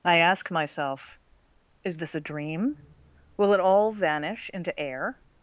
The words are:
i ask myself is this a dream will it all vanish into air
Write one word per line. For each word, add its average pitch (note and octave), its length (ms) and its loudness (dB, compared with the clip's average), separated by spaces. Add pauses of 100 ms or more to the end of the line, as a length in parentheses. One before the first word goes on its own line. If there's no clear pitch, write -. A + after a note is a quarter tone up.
i E3+ 140 6
ask F3+ 320 2
myself D3 680 -4 (640)
is F3 140 -4
this D#3+ 180 -6
a D#3 60 -4
dream D#3 560 -6 (600)
will G3+ 160 4
it F#3+ 80 4
all G3 300 4
vanish E3+ 600 -2
into F3+ 260 -6
air D3 400 -6 (240)